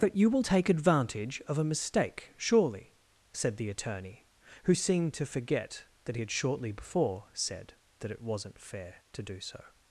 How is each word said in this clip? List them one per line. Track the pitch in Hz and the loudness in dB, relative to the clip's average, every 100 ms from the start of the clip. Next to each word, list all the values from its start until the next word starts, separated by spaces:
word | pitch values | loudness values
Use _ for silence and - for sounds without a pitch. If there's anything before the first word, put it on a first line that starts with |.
"But | 202 | 2
you | 190 214 | 6 6
will | 269 | 6
take | 240 190 180 | 4 4 6
advantage | 165 160 151 120 110 110 - | 4 6 4 2 -4 -6 -8
of | - 151 | -4 -2
a | |
mistake, | 156 156 - 233 117 - - - | 0 -2 0 0 0 -4 -18 -8
surely!" | - 226 160 98 - _ _ _ _ | 4 4 4 -2 -14 _ _ _ _
said | - 131 107 | -4 -2 -2
the | 107 | -6
Attorney, | 98 113 95 95 - _ _ - - | -4 -6 -6 -10 -16 _ _ -20 -4
who | - | 2
seemed | 180 - 180 170 | 4 4 2 0
to | - | -2
forget | 143 139 120 135 101 - - _ | -6 -6 -2 -2 -2 -14 -18 _
that | - | -8
he | 117 | -6
had | 110 | -4
shortly | - 135 139 120 | -2 -2 -2 -6
before | 101 - 180 131 95 - | -8 -4 0 0 0 -10
said | - - 90 - _ _ _ | -8 -6 -8 -14 _ _ _
that | 104 | -10
it | 107 | -8
wasn't | 117 104 98 - | -4 -6 -6 -16
fair | - 104 90 - _ | -14 -12 -12 -16 _
to | - | -12
do | 101 95 | -10 -10
so. | - - - _ _ | -12 -14 -18 _ _